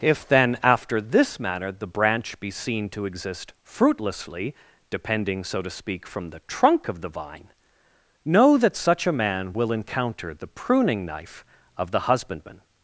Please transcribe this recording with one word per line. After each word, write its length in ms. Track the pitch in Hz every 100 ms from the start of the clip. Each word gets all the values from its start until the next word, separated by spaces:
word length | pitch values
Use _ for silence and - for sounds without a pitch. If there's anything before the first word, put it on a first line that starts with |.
If 260 | 151 151 -
then 300 | 135 123 120
after 360 | 127 123 - 113
this 400 | 107 196 277 -
manner 320 | 104 90 95
the 160 | 98 95
branch 520 | 104 107 113 - -
be 100 | 101
seen 400 | - - 110 104
to 160 | 107
exist 480 | 101 90 98 90 - _
fruitlessly, 920 | - - 277 - 104 - - 85 110 - _ _ _
depending, 540 | 98 - 110 98 95
so 180 | 92 98
to 80 | 92
speak, 380 | - - 92 -
from 240 | - 85
the 100 | 82 -
trunk 420 | - 269 330 -
of 120 | 87
the 80 | 85
vine, 400 | 80 76 78 90 _ _ _ _ _ _ _
know 320 | 156 180 269 285
that 180 | 220
such 300 | - - 170
a 80 | 185
man 400 | 143 107 95 95
will 220 | 98 113
encounter 600 | 113 104 - 123 - 85
the 140 | 76 90
pruning 580 | - - 262 214 107 87
knife 400 | 78 - - _ _ _ -
of 160 | 90
the 100 | 101
husbandman. 600 | - 127 - 80 - - _ _